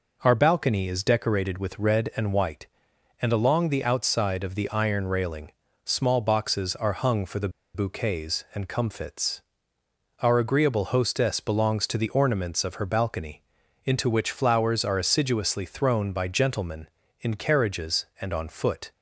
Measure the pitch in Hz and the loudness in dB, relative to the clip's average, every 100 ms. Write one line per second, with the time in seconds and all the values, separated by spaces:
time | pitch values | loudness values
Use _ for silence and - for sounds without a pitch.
0 | _ _ 127 117 151 175 135 104 92 92 | _ _ 4 6 6 4 2 0 0 -2
1 | 110 120 - 104 95 92 95 - 107 110 | 2 2 2 0 0 -2 -4 0 2 2
2 | 113 - 104 98 90 76 - _ _ _ | 0 -4 0 2 0 -4 -18 _ _ _
3 | _ _ 120 113 120 160 170 139 120 127 | _ _ 0 2 4 4 2 0 0 0
4 | - - 101 95 95 95 101 107 107 101 | 0 0 0 -2 -4 -4 -2 0 0 0
5 | 95 92 90 78 76 _ _ _ - - | 0 0 -2 -6 -12 _ _ _ -8 -2
6 | 131 127 110 107 - - 92 - 110 95 | 0 0 2 0 0 -4 -4 -2 -2 0
7 | 131 110 92 104 98 - _ - 98 - | 0 0 -2 -2 -4 -6 _ -4 -4 -2
8 | 113 87 80 - - 104 95 - 113 - | -2 -2 -4 -8 -6 -8 -4 -2 -2 -4
9 | 76 - - - _ _ _ _ _ _ | -12 -6 -8 -8 _ _ _ _ _ _
10 | _ _ 123 120 113 139 151 117 92 127 | _ _ 2 2 2 2 2 2 0 0
11 | 120 - 113 - - 104 110 107 - 110 | 0 0 0 0 -2 2 2 2 -2 -2
12 | 107 135 139 101 87 85 92 - 95 110 | 0 2 2 2 -2 -4 -6 -4 -2 0
13 | 117 101 78 - _ _ _ _ - 131 | 0 -4 -8 -14 _ _ _ _ -2 0
14 | 123 113 - - 127 117 113 113 104 95 | 2 0 0 0 2 2 2 0 0 0
15 | 87 - 131 113 98 - 92 - 135 117 | 0 0 2 0 0 -4 -6 -2 0 2
16 | 101 92 92 92 131 113 85 80 80 _ | 0 -2 -2 0 0 0 -6 -8 -12 _
17 | _ _ 120 107 - 151 110 92 80 - | _ _ -4 -2 0 2 2 -2 -4 -6
18 | - _ 98 85 82 - 123 - - _ | -6 _ -6 -4 -6 -2 -2 -2 -12 _